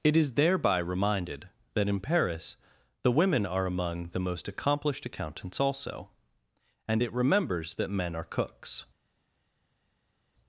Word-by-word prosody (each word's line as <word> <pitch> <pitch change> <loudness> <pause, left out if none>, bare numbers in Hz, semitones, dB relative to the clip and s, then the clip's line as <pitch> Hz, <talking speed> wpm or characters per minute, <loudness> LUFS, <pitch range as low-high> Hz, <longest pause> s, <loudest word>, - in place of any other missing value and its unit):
It 150 +1 +6
is 150 -5 +4
thereby 145 - +4
reminded 95 +1 -1 0.3
that 105 -2 +3
in 100 -1 +1
Paris 95 - 0 0.5
the 125 - +6
women 150 - +4
are 95 0 0
among 85 -1 -3
the 90 - -3
most 90 -1 -3
accomplished 145 +7 0
accountants 90 -5 -6
also; 140 0 -1 0.8
and 110 +2 +3
it 120 - 0
remembers 125 - +2
that - - -2
men 90 -4 -2
are 80 - -4
cooks. - - -4
100 Hz, 130 wpm, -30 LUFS, 90-140 Hz, 0.8 s, It